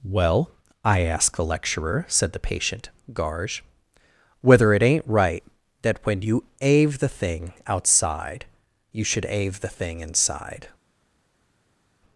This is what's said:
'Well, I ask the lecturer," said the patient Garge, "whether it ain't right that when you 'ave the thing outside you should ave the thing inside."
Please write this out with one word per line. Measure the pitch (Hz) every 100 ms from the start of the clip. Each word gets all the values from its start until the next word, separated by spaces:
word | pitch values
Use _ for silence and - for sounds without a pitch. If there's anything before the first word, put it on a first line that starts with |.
'Well, | 98 95 85 95 170 _ _ _
I | 110 98
ask | 82 80 - -
the |
lecturer," | 82 80 - - 80 127 180
said | - 90
the | -
patient | - 90 - - - _ -
Garge, | 110 80 82 104 - - _ _ _ _ _ _ _
"whether | 127 123 107
it | 101
ain't | 117 156
right | - 107 92 87 _ _ _ _
that | 117 107 -
when | 98
you | 107 117 _ _
'ave | 139 147 151 139
the | 139
thing | - 95 82 87 - -
outside | 95 - - 87 78 78 90 - _ _ _ _
you | 110
should | 107 113 -
ave | 104 98 95
the | -
thing | - 87 82
inside." | 80 82 - 71 - - - _ _ _ _ _ _ _ _ _ _ _ _ _ _